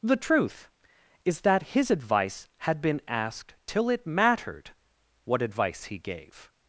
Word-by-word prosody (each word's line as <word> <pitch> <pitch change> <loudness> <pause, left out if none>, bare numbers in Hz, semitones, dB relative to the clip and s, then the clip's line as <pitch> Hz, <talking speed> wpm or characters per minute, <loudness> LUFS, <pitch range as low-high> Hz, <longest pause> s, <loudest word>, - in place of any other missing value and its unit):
The 265 +4 +4
truth 320 -1 +1 0.6
is 175 -4 0
that 190 0 +3
his 265 0 +3
advice 105 - +1
had 160 -1 -1
been 150 -2 0
asked 110 -1 -5
till 225 +4 0
it 245 -1 -1
mattered 215 +9 +2 0.5
what 125 0 +1
advice 115 -4 -2
he - - -9
gave. - - -12
165 Hz, 145 wpm, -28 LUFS, -, 0.6 s, The